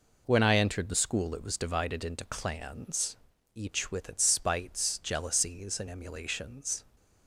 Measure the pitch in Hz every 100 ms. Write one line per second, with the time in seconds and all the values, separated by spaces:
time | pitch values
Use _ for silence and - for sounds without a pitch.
0 | _ _ - 120 110 107 104 - 87 -
1 | - 107 85 82 104 - 85 85 85 82
2 | 82 85 - - 98 80 71 - - -
3 | - - - _ _ 113 101 - - 92
4 | - - - - 87 87 90 - - -
5 | - 80 87 - 92 87 98 - 95 90
6 | 85 82 85 - 69 127 - - - _
7 | _ _